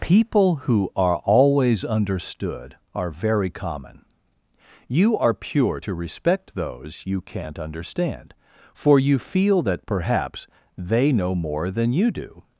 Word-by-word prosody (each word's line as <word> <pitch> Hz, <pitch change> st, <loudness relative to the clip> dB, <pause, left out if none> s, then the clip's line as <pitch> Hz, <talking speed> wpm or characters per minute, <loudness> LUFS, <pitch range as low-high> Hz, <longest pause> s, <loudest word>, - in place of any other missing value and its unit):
"People 200 Hz, -1 st, +4 dB
who 115 Hz, -, 0 dB
are 90 Hz, -2 st, +2 dB
always 125 Hz, -1 st, +4 dB
understood 100 Hz, -, -4 dB, 0.2 s
are 90 Hz, -, -3 dB
very 100 Hz, +3 st, -1 dB
common. 70 Hz, -5 st, -9 dB, 0.8 s
You 195 Hz, -, +3 dB
are 115 Hz, -, +2 dB
pure 130 Hz, +6 st, -1 dB
to 100 Hz, -, -6 dB
respect 170 Hz, -, -2 dB
those 75 Hz, +6 st, -8 dB
you 95 Hz, -1 st, -3 dB
can't 85 Hz, -6 st, -10 dB
understand, 85 Hz, -, -6 dB, 0.4 s
for 145 Hz, -2 st, +5 dB
you 140 Hz, 0 st, +3 dB
feel 190 Hz, -, +1 dB
that 95 Hz, -5 st, -3 dB
perhaps -, -, -2 dB, 0.3 s
they 115 Hz, +10 st, +2 dB
know 95 Hz, -6 st, +1 dB
more 80 Hz, +1 st, -3 dB
than 115 Hz, +3 st, 0 dB
you 210 Hz, -, +2 dB
do." -, -, -11 dB
110 Hz, 135 wpm, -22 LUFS, 90-145 Hz, 0.8 s, for